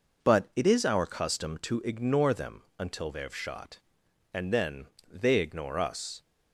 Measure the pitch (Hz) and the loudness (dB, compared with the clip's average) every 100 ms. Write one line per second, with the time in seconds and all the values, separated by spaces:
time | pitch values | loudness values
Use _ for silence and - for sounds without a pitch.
0 | _ _ - 107 - - 139 233 151 104 | _ _ 6 6 4 2 4 4 4 2
1 | 82 - 80 - 80 80 - 117 117 113 | 0 -2 -4 -2 -4 -6 -4 -2 -2 -4
2 | 123 143 147 117 62 55 _ - 92 - | 0 4 4 0 -4 -10 _ -8 -8 -4
3 | 80 73 67 - - - - - _ _ | -6 -6 -8 -8 -8 -8 -12 -20 _ _
4 | _ _ _ 95 92 117 85 69 67 - | _ _ _ -6 0 0 0 -6 -16 -20
5 | _ 90 123 123 78 82 69 78 76 - | _ 0 4 4 2 -4 -4 -2 -2 -4
6 | - - _ _ _ | -12 -12 _ _ _